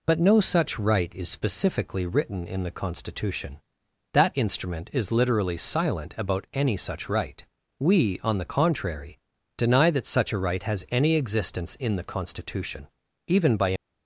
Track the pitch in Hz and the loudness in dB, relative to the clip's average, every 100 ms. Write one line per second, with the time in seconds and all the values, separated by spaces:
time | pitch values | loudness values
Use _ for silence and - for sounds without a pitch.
0 | - 165 175 220 - 175 151 - 104 104 | 0 2 6 6 4 0 0 -2 2 2
1 | 87 - 90 - 104 - 190 - 98 95 | 0 -4 -6 -2 0 2 2 0 -4 -2
2 | 87 113 - 98 87 95 87 - 92 - | 0 0 0 -6 -4 -2 -4 -4 -4 -4
3 | - - 104 - 71 69 _ _ _ _ | -8 -4 -4 -4 -8 -12 _ _ _ _
4 | _ 139 180 - 107 - 92 85 - 139 | _ 2 2 2 0 -2 -4 -6 -4 -4
5 | 98 113 123 113 92 85 - 156 180 87 | 0 2 2 2 0 0 0 2 0 -2
6 | 78 - 98 95 - 135 139 101 - 80 | -6 -6 -2 -2 -2 -2 0 0 -2 -4
7 | - 104 85 - - _ _ _ 147 202 | -2 -2 -2 -10 -20 _ _ _ 2 4
8 | 110 90 113 104 80 - 165 156 92 73 | 2 0 -2 -2 -2 0 0 0 -4 -6
9 | 73 - _ _ _ - 117 127 165 147 | -10 -18 _ _ _ -2 2 6 4 2
10 | - 127 - 101 92 92 - 104 - 123 | 0 0 0 -2 -2 -2 -2 -4 -2 0
11 | 151 160 120 107 95 - 85 - 120 98 | 2 2 0 0 0 -2 -6 -4 -2 -2
12 | - 98 87 - - 101 85 - 73 _ | -2 -6 -6 -8 -6 -6 -6 -10 -14 _
13 | _ _ - 190 165 107 95 95 _ _ | _ _ 0 2 4 4 2 0 _ _